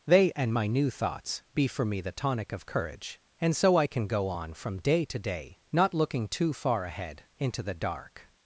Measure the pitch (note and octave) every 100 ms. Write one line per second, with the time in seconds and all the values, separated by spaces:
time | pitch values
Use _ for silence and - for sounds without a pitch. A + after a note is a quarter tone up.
0 | - F3+ F#3 - A#2+ A#2 G#2+ B2 C#3+ -
1 | G2+ - - - _ - C3+ - A2+ G2
2 | F2+ - C#3 B2 G#2 G2 - B2+ E2 -
3 | - - _ _ E3 D#3 G3 F3 D3 C3
4 | G2+ G#2+ F#2+ F2 D#2+ E2 A2 F#2+ C#3 E3+
5 | D#3 A#2 G2+ F2 C2 - _ D#3 F#3+ E3
6 | D#3 C3 G#2+ - E3 C#3+ C3+ A2+ F2+ D#2+
7 | E2+ D2 - _ C3+ - G2 E2+ F#2+ D2+
8 | - - - _